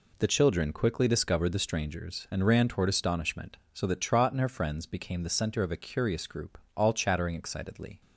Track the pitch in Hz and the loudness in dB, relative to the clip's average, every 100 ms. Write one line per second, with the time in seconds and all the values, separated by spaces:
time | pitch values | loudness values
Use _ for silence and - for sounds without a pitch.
0 | _ - 104 - 143 87 76 - 117 - | _ -2 0 4 4 4 0 0 0 2
1 | 123 117 - 85 87 95 - 82 76 82 | 2 2 2 2 2 0 -2 -4 -4 -6
2 | 85 - - 95 95 117 120 - 92 - | -10 -12 -4 0 4 4 2 2 0 2
3 | 90 87 80 - 80 - _ - 95 90 | 0 -2 -2 -6 -14 -18 _ -6 -2 -2
4 | - 117 127 131 131 - 78 76 - 95 | 2 4 4 2 -2 0 -2 -2 -6 -8
5 | - 90 82 - 110 110 90 85 - - | -6 -4 -2 -2 0 0 -2 -2 -4 -2
6 | 120 80 - 80 76 - _ - 107 110 | 0 -2 -4 -8 -10 -14 _ 2 2 2
7 | - 90 87 82 - 78 - - - - | 0 2 0 -4 -8 -8 -10 -10 -14 -14
8 | _ | _